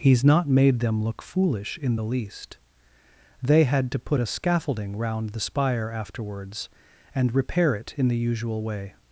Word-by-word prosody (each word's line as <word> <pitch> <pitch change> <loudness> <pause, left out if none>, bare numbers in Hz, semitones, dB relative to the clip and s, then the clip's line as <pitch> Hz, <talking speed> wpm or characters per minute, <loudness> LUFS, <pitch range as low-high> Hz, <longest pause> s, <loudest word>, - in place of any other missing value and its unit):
He's 130 -3 +6
not 150 +2 +6
made 135 -2 +5
them 110 -2 0
look 110 +1 -4
foolish 160 - -1
in 125 -6 0
the 110 -1 -3
least; 115 -3 -6 0.9
they 150 +4 +6
had 130 -2 +1
to - - -2
put 135 +2 -1
a 120 - -1
scaffolding 140 - -1
round 110 -1 -3
the 115 - -7
spire 125 -2 -1
afterwards, 105 -2 -8 0.5
and 125 -2 +1
repair 145 +3 +2
it 105 +7 -9
in 130 -2 +3
the 120 - +1
usual 115 -2 -2
way. 100 -3 -6
120 Hz, 170 wpm, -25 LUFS, 110-135 Hz, 0.9 s, He's